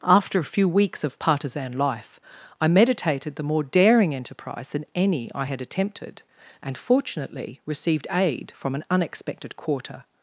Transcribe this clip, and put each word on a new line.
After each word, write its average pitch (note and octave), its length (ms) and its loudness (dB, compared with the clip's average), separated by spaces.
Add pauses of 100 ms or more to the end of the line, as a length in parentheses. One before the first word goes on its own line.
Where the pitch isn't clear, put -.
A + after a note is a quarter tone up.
After F#3+ 360 4
a D#3+ 40 0
few G3 240 2
weeks F#3+ 360 2
of - 160 -6
partisan C3+ 580 -2
life, B2+ 420 -4 (400)
I D#3 80 2
meditated E3+ 680 2
the D3+ 80 -8
more D3+ 200 0
daring F#3 520 4
enterprise - 540 -10
than D3+ 160 -4 (100)
any F3 400 0
I C3+ 100 -2
had C3 180 -6
attempted - 600 -6 (420)
and C3+ 140 -6
fortunately C#3+ 880 -2
received D#3 440 -2
aid F3 460 -2
from C3+ 200 -4
an D3 140 -8
unexpected - 680 -4
quarter. C3 480 -8 (180)